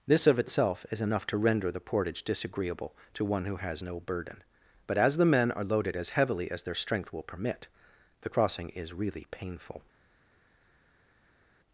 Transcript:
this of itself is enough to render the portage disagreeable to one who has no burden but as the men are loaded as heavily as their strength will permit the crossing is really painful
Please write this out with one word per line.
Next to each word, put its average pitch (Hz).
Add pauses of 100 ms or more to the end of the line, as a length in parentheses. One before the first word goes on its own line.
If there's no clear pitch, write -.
this 156
of 131
itself 110
is 107
enough 104
to 107
render 107
the 87
portage 90
disagreeable 92 (180)
to -
one 101
who 98
has 87
no 87
burden 87 (500)
but 101
as 131
the 170
men 123
are 104
loaded 98
as 87
heavily 120
as 87
their 87
strength -
will 80
permit - (540)
the -
crossing 92
is 85
really 90
painful - (1900)